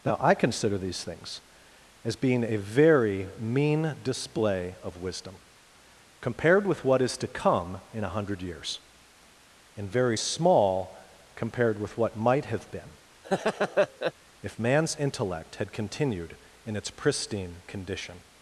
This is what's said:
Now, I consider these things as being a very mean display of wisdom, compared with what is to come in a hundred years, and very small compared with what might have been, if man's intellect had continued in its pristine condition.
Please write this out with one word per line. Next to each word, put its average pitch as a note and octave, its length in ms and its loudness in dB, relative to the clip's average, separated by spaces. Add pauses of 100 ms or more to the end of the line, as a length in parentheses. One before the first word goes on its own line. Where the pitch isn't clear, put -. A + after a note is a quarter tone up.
Now, G#2+ 140 2
I D#3+ 140 4
consider A2+ 440 0
these F#2 260 -6
things - 400 -12 (640)
as A2+ 120 -2
being B2+ 280 2
a A2 120 0
very G#2+ 720 4 (100)
mean D3+ 640 0
display G2 800 -2
of F2 160 -10
wisdom, F#2 380 -8 (880)
compared F3 440 4
with E3+ 180 0
what C3 180 6
is B2 160 0
to A2+ 100 -4
come F#2+ 540 0 (100)
in A2 120 -6
a F#2+ 40 -4
hundred G2+ 340 -4
years, E2+ 380 -8 (960)
and G2+ 140 -8
very A#2+ 280 2
small G#2+ 840 2 (340)
compared A2+ 460 0
with G#2 180 -6
what A2 180 0
might B2 300 2
have G#2 240 -6
been, - 200 -12 (1500)
if - 160 -8
man's C#3 360 2
intellect G#2+ 600 -4
had - 180 -4
continued G2+ 640 -4 (280)
in A2 120 -6
its - 140 -6
pristine F#2+ 680 -2 (100)
condition. F2+ 560 -8 (180)